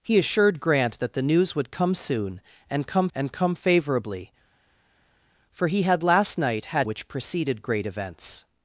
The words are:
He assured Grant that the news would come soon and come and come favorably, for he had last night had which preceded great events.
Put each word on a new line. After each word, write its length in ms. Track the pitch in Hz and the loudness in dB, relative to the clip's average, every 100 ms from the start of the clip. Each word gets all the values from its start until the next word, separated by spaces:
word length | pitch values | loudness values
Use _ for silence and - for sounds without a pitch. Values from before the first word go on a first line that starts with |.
He 140 | - 220 | 4 2
assured 420 | - - 208 170 | 4 2 2 2
Grant 380 | 165 143 123 - | 2 2 2 -2
that 160 | 123 | -4
the 80 | - | -2
news 340 | 135 165 185 | 2 2 2
would 140 | 151 127 | -2 -6
come 240 | - 180 | -2 0
soon 480 | 185 - 123 98 92 _ _ _ | 0 -2 -2 -2 -8 _ _ _
and 160 | 143 139 | -6 0
come 200 | 190 185 131 | 0 0 -2
and 160 | 135 | -6
come 200 | - 180 | -2 -2
favorably, 800 | 175 185 175 143 127 107 95 95 _ _ _ _ _ _ _ _ _ _ _ _ | 0 2 2 2 -2 -2 -10 -12 _ _ _ _ _ _ _ _ _ _ _ _
for 160 | - 175 | -4 0
he 160 | 202 | 2
had 180 | 185 175 | 2 2
last 340 | 175 180 208 - | 4 4 2 -2
night 300 | 139 110 - | 0 -2 -2
had 220 | 156 | -2
which 240 | 117 110 - | -2 -4 -8
preceded 540 | 135 - 180 143 113 | -8 -6 -4 -2 -2
great 240 | - 107 101 | -2 -2 -2
events. 580 | 95 95 85 - - _ _ | -6 -8 -10 -18 -18 _ _